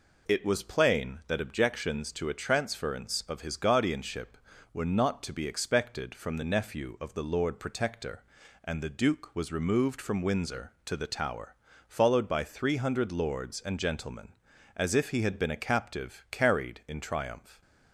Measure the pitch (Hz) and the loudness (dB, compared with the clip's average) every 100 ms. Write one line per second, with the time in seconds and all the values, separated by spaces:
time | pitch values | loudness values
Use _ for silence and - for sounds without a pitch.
0 | _ _ - 101 101 98 - - 156 85 | _ _ 0 2 4 0 0 4 6 4
1 | 64 67 - 80 69 - 117 - 87 73 | 0 -10 -4 -2 -2 2 2 2 -2 -2
2 | 76 - 78 71 - 135 143 - 80 65 | -6 -4 -4 -4 2 2 2 -4 -4 -4
3 | 62 - - 80 78 71 101 127 104 71 | -4 -6 -4 -8 -6 0 4 4 4 -2
4 | 65 67 62 - - - - 85 82 98 | -4 -8 -10 -18 -20 -20 -10 -2 2 4
5 | 131 - - 80 73 - - 120 - - | 2 0 -8 -4 -4 -4 4 2 2 -8
6 | 64 - 85 80 82 104 104 78 65 55 | -8 -8 -6 -4 2 0 0 -6 -8 -8
7 | 76 - 76 87 85 76 - - 117 - | -8 -6 0 2 2 0 -10 -4 -4 -4
8 | 64 - _ - - - - 82 78 71 | -10 -10 _ -20 -20 -14 -6 -4 -4 2
9 | 131 151 - 87 82 82 85 113 131 127 | 2 2 -4 -4 -2 -2 2 4 2 -2
10 | - 101 92 98 85 64 65 _ - 82 | -4 0 2 2 0 -6 -12 _ -8 -6
11 | 76 - 73 58 53 _ _ - _ - | -4 -4 -4 -4 -12 _ _ -20 _ 4
12 | 117 123 107 76 76 - 131 147 131 127 | 6 6 2 0 -2 -2 -2 0 0 0
13 | 110 87 80 65 64 - 95 90 87 78 | 0 0 0 -2 -6 -8 -6 -2 0 -2
14 | - 62 50 _ _ - - - 90 120 | -6 -12 -14 _ _ -20 -14 -2 2 2
15 | 147 127 107 92 82 78 - 120 - - | 2 0 0 2 -2 0 0 0 0 -8
16 | 64 - _ - 127 87 62 58 - 78 | -8 -12 _ 2 4 4 0 -12 -8 -8
17 | - 78 65 58 - - _ _ _ | -2 -4 -4 -10 -16 -20 _ _ _